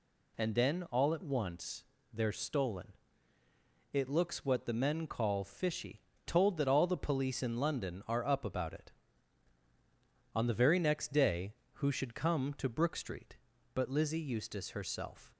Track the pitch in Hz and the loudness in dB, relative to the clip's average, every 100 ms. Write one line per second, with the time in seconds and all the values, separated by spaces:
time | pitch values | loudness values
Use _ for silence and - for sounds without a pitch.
0 | _ _ _ - 110 110 127 175 180 123 | _ _ _ -4 0 2 2 0 -2 2
1 | 143 160 160 135 95 85 - - _ _ | 2 0 -2 0 0 -4 -10 -12 _ _
2 | _ 110 110 - - 147 131 95 - - | _ -2 -2 -2 -4 0 0 -2 -8 -20
3 | _ _ _ _ _ _ _ _ _ 143 | _ _ _ _ _ _ _ _ _ -2
4 | 131 147 175 - 135 127 - 113 135 160 | 0 0 0 -2 2 2 2 0 0 0
5 | 160 - 110 101 98 - 180 - 92 - | -4 0 0 0 -4 -2 -2 -2 -10 -14
6 | _ _ - 170 196 165 135 143 170 175 | _ _ 0 4 4 4 4 4 4 0
7 | - 135 131 - 123 117 147 143 95 90 | 0 0 0 -2 -2 0 0 0 -2 -6
8 | - 117 117 139 107 92 82 - - - | -2 -2 0 0 0 -2 -4 -6 -16 -20
9 | _ _ _ _ _ _ _ _ _ _ | _ _ _ _ _ _ _ _ _ _
10 | _ _ _ 110 117 107 131 180 160 151 | _ _ _ -2 0 4 4 6 2 0
11 | - 143 123 87 98 - _ - 139 - | 0 2 4 2 -4 -10 _ -2 -2 0
12 | 123 - 160 160 135 143 127 117 165 - | -6 -2 0 0 -2 -2 -4 0 -2 -2
13 | - 82 - - _ _ _ - 127 139 | -8 -10 -10 -20 _ _ _ -2 0 0
14 | 151 160 151 113 - 101 - 107 95 - | 0 -2 -2 -4 -2 -8 -6 -6 -6 -6
15 | 92 - - | -8 -10 -20